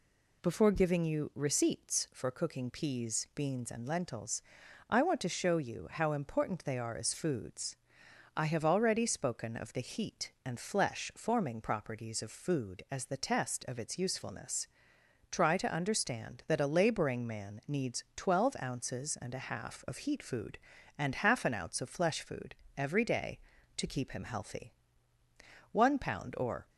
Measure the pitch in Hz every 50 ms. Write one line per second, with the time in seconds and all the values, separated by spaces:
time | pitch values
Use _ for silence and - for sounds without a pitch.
0 | _ _ _ _ _ _ _ _ - 175 - - 220 214 196 190 190 165 180 175
1 | 165 160 156 151 147 - _ 123 143 143 - - 330 330 - - _ - - -
2 | - - _ - - 127 - - 131 120 - 135 127 120 - - - 147 131 123
3 | 117 113 110 - - _ _ - 143 139 131 127 120 - - 117 117 131 160 180
4 | 180 - 131 107 - 120 - - _ - - - - - - - - - - 233
5 | 285 370 339 - - 175 - - - 180 170 165 143 117 110 - 80 - - -
6 | 160 151 151 143 143 - - 294 294 254 190 151 - 151 131 123 120 117 113 76
7 | 113 - - - - 160 139 110 87 - _ - - - - _ _ _ _ -
8 | - - - - - - _ - 156 156 165 160 151 156 170 208 233 226 214 220
9 | 233 220 - - - 127 113 - - 113 113 - - - - 131 120 - - -
10 | 214 139 _ _ - - _ _ _ 131 120 - - - - 202 175 - - -
11 | - - - - - - 233 247 185 127 113 110 - - 117 107 - - 113 104
12 | 117 110 110 - 117 110 - - - - 185 147 110 95 90 - - _ 139 135
13 | - - 139 - - - 233 240 139 - - - - - 127 123 107 - - -
14 | 185 180 - - - 104 101 - - - - - - _ _ _ _ _ _ _
15 | _ _ _ _ _ _ - - 175 156 170 190 - - - 160 180 202 220 -
16 | - - 127 113 110 - - - - - 160 147 147 139 151 175 190 240 226 214
17 | 160 139 123 123 120 117 110 107 98 101 101 110 _ - 147 139 131 127 117 -
18 | - _ _ - - 196 180 185 226 277 - - 143 127 123 123 - - 131 123
19 | 139 151 - - - 123 127 131 - - 127 113 - 123 - - - - 131 -
20 | - 285 302 - - - 135 113 - - - - - - - - - - _ -
21 | 143 139 127 - - 202 240 - - 156 120 101 85 - - - 135 - - -
22 | 175 160 - - - - - - - 131 - - - - - - 139 139 160 220
23 | 240 220 156 107 65 55 127 - - - - - - _ _ - - - - 147
24 | 127 - - 98 101 - 113 101 - - - - - - _ _ _ _ _ _
25 | _ _ _ _ _ _ _ _ - - - - - _ - 190 233 269 294 262
26 | - 147 110 87 - 123 - - 127 117 92 65 - _ _